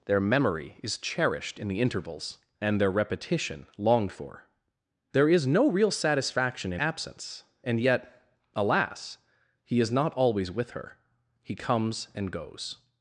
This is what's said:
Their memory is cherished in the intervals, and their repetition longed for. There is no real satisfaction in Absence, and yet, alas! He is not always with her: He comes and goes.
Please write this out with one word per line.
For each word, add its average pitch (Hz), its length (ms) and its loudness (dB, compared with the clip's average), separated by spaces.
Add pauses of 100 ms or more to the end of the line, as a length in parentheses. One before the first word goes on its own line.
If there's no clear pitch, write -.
Their 101 140 4
memory 98 640 2
is 110 160 -6
cherished - 640 -2
in 113 80 -6
the 98 140 0
intervals, 85 580 -4 (200)
and 104 200 0
their 98 120 4
repetition 95 760 -2 (100)
longed 107 340 2
for. - 360 -14 (640)
There 143 180 4
is 170 160 4
no 190 240 4
real 196 220 2
satisfaction 127 800 -2
in 87 100 -4
Absence, - 680 -6 (200)
and 117 160 0
yet, 123 420 0 (340)
alas! 113 640 -2 (460)
He 120 160 0
is 113 120 2
not 143 220 0
always 104 380 2
with 113 200 -6
her: - 260 -12 (440)
He 107 140 -8
comes 113 580 -2
and 98 180 -4
goes. - 500 -12 (180)